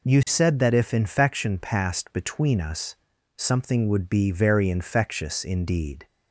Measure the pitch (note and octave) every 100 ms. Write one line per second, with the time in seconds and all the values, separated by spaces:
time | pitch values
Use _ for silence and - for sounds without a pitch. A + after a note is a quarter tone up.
0 | C3 C#3 C3 - E3 C#3 B2 A#2+ A#2 A#2
1 | G#2+ - C#3 - A2+ F#2 - G#2 F#2 F2
2 | - F#2 - - D3+ A2+ D#2 D#2+ - -
3 | _ _ _ - - B2+ - B2 G#2+ G2+
4 | F2+ G#2 G2 F2+ G#2+ G#2 F#2+ F2+ - A2+
5 | G#2+ - D2+ - - F#2 F2 F2 D2+ C2+
6 | - _ _